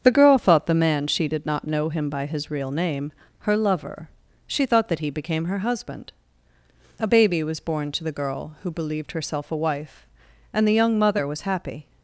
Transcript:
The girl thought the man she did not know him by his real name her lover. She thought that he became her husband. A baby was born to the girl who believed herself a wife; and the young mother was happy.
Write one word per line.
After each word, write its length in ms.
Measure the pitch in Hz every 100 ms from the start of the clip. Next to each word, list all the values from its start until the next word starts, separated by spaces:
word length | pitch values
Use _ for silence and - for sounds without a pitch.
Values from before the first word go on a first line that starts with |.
The 80 | 254
girl 260 | 247 285 277
thought 280 | - 156
the 80 | -
man 340 | 165 165 151 147
she 200 | - 156
did 180 | 156
not 220 | 156 147 151
know 220 | 151 156
him 200 | 156 147
by 160 | 147
his 240 | 139 151 143
real 220 | 147 135
name 400 | 147 175 139 147 _ - _
her 140 | -
lover. 540 | 208 214 175 - - 160 _ _ _ -
She 180 | -
thought 220 | 269 226 220
that 120 | 165
he 100 | 147
became 360 | 143 143 160
her 140 | 165 196
husband. 520 | 214 240 - 120 - _ _ _ _ _ _ _ _ -
A 80 | 214
baby 380 | 226 214 170
was 160 | 156 160
born 320 | - 156 147
to 120 | -
the 80 | 160
girl 420 | 143 143 135 151 151
who 80 | 175
believed 400 | 160 156 156 151
herself 400 | 165 147 147 -
a 40 | 156
wife; 500 | 156 143 156 - _ _ - - _
and 140 | 214 214
the 60 |
young 240 | 220 226 220
mother 300 | 214 196 143
was 140 | 147
happy. 440 | 196 185 147 113 - _